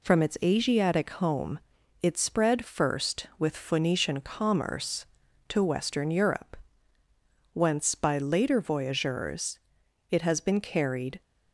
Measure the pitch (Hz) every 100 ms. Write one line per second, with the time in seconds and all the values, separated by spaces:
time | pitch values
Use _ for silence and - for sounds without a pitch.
0 | - 175 156 - 175 214 233 226 190 165
1 | - - 170 139 85 135 _ _ _ _
2 | 175 - - - 220 247 - - 143 139
3 | - - - - 156 - - 160 165 180
4 | - 139 - - 214 190 - - - -
5 | - _ _ _ _ 208 190 139 - 147
6 | 147 165 202 - - - - _ _ _
7 | _ _ _ _ _ - 165 151 - -
8 | 151 143 139 170 269 254 165 151 131 139
9 | 139 123 78 71 - - _ _ _ _
10 | _ 170 165 156 - 202 - 175 139 127
11 | 127 185 _ _ _